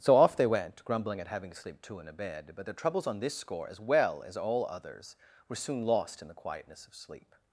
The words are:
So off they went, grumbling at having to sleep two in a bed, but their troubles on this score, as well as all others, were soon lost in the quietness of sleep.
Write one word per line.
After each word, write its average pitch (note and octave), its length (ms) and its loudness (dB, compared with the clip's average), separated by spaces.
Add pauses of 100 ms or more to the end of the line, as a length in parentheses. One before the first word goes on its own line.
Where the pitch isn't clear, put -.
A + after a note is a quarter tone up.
So C3+ 140 8
off D#3 200 8
they B2+ 120 4
went, G2+ 360 0
grumbling G#2+ 360 -2
at F2 80 -6
having F#2+ 240 -6
to - 40 -16
sleep D#2 240 -12
two G2+ 200 -12
in D#2+ 80 -12
a D#2+ 40 -12
bed, D#2 440 -8
but G2 120 -8
their G#2+ 80 -6
troubles E3+ 320 0
on G#2+ 140 -2
this C3 180 -4
score, E2+ 300 -6
as F#2 140 -12
well A2 440 4
as F2 120 -10
all A2 300 0
others, - 500 -12 (320)
were A#2 80 -6
soon B2+ 280 -4
lost A2 360 2
in D2+ 80 -14
the E2+ 60 -16
quietness D#2 520 -12
of - 80 -20
sleep. - 400 -16 (180)